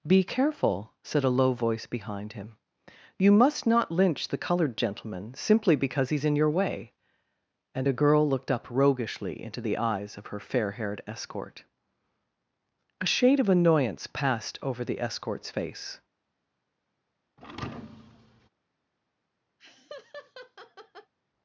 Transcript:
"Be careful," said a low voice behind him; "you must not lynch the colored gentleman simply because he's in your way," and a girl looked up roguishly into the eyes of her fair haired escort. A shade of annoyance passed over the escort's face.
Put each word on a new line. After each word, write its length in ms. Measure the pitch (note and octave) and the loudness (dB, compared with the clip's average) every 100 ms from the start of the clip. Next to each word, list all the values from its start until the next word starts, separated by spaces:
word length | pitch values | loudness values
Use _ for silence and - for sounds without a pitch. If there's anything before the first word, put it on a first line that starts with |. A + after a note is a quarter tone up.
"Be 180 | D3 F#3+ | 6 4
careful," 720 | F#3 - D4 - A#2 F#2 G#2+ _ | 4 0 0 2 0 0 -6 _
said 200 | - D3 | -2 0
a 120 | C3 | 2
low 180 | B2+ C3 | 4 2
voice 320 | A#2+ A#2 A2 | 2 -2 -2
behind 480 | - A#2+ G2+ G2+ G#2 | -6 -8 -6 -8 -8
him; 240 | G#2 G#2+ - _ _ - - - _ | -10 -14 -16 _ _ -20 -20 -20 _
"you 120 | F#3+ | 6
must 360 | G3+ C4 - A3+ | 6 6 2 2
not 240 | A#3 - | 2 2
lynch 380 | E3 F#3+ C#3+ - | 2 2 2 -4
the 80 | C3+ | -6
colored 380 | - F3+ D3+ | 0 0 0
gentleman 600 | A2+ A2 G2+ A2+ F#2 G#2+ | 0 -2 -2 -8 -8 -10
simply 400 | C3 - A3 G3+ | -10 2 2 4
because 340 | D3 C3+ D3 C3 | 2 2 0 0
he's 160 | D3+ | 0
in 100 | D3+ | 0
your 140 | D3 D3+ | 2 2
way," 440 | D#3+ F3+ F2+ A2+ _ _ _ _ _ _ _ _ | 0 -2 -6 -12 _ _ _ _ _ _ _ _
and 120 | C3+ C3 | -2 0
a 140 | B2 | 4
girl 260 | D3 D3+ D3+ | 4 6 4
looked 240 | C3+ - | 0 -2
up 160 | B2 - | -4 -2
roguishly 720 | B2 C#3 B2+ A2 - F#2+ D2+ | 4 4 4 -4 -6 -6 -6
into 180 | A2+ A#2+ | -8 -6
the 160 | A2 - | -4 -2
eyes 400 | A#2 G2+ G#2 - | -2 -2 -6 -12
of 120 | - | -10
her 120 | G#2 | -12
fair 320 | - B2+ G#2 | -4 -2 -2
haired 300 | G#2 G#2 G#2 - | -4 -6 -6 -10
escort. 600 | A2+ - G#2 - - _ _ _ _ _ _ _ _ _ _ _ _ _ _ | -12 -10 -10 -10 -14 _ _ _ _ _ _ _ _ _ _ _ _ _ _
A 40 | F#3 | -4
shade 340 | - B3+ C#4 | 4 4 4
of 100 | G3+ | 4
annoyance 580 | F3+ E3+ D#3 B2 D#2+ - | 4 6 4 2 -4 -12
passed 500 | - C#3 A#2 - - | -4 -2 -2 -6 -8
over 240 | C3+ B2 B2 | -8 -4 -4
the 160 | - | -4
escort's 480 | A#2 - - G#2 - | -4 -6 -8 -8 -6
face. 520 | - E2 - - - _ _ _ _ _ _ _ _ _ _ _ _ _ _ - - - - - - - - _ _ _ _ _ _ _ _ _ _ _ _ _ _ - _ _ C#5+ _ D5 - - - - A4+ - A4 F#4 _ _ _ _ | -6 -6 -8 -14 -16 _ _ _ _ _ _ _ _ _ _ _ _ _ _ -16 -10 -10 -10 -16 -20 -20 -20 _ _ _ _ _ _ _ _ _ _ _ _ _ _ -20 _ _ -18 _ -18 -18 -20 -20 -20 -20 -20 -20 -20 _ _ _ _